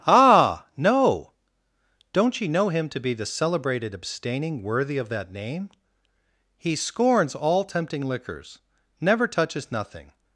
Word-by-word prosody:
"Ah, 255 0 +8
no; 265 -1 +2 0.8
don't 235 +6 +2
ye 205 - -2
know 185 +7 +1
him 165 -3 -2
to 135 - -7
be 125 -1 -2
the 110 -3 -8
celebrated 125 - -2
abstaining 130 - -6
worthy 135 +7 -2
of 125 -5 -4
that 100 -5 -6
name? 125 - -8 0.9
He 165 -2 -3
scorns 225 - +1
all 160 +7 +1
tempting 165 -6 -5
liquors; 130 -2 -8 0.4
never 220 +9 +3
touches 165 - -3
nothing. 105 -4 -9
155 Hz, 135 wpm, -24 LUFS, 125-185 Hz, 0.9 s, Ah